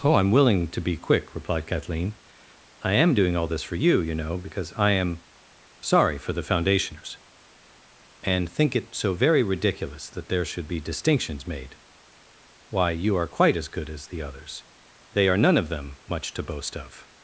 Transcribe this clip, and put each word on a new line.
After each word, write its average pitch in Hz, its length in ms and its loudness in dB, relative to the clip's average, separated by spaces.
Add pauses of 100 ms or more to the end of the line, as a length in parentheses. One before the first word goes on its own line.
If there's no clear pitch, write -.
"Oh, 147 120 6
I'm 98 160 4
willing 107 380 4
to - 120 -6
be 85 160 -2
quick," - 380 0
replied 82 320 -4
Kathleen. 85 500 -4 (640)
"I 95 120 0
am 147 200 4
doing 90 240 2
all 82 80 0
this 80 160 -4
for - 140 -8
you, 127 260 2
you 80 140 -2
know, 78 200 -4
because 90 380 -8
I 104 200 2
am 90 300 0 (560)
sorry 107 380 2
for - 160 -6
the 82 80 -2
foundationers, 90 760 0 (1040)
and 92 260 0
think 151 260 0
it 110 200 -4
so 98 180 0
very 131 300 4
ridiculous 90 680 -2
that - 180 -10
there 90 180 0
should 82 240 -8
be 85 120 -4
distinctions 80 680 -2
made. 69 300 -8 (920)
Why, 90 220 0
you 92 260 0
are 85 100 0
quite 156 300 2
as 78 100 -4
good 78 220 -8
as 76 180 -12
the 82 140 -10
others. 69 420 -12 (480)
They 98 160 4
are 92 100 4
none 151 200 6
of 85 100 0
them 71 300 -6 (100)
much 82 240 -4
to 78 120 -6
boast 73 340 -8
of." - 320 -16 (140)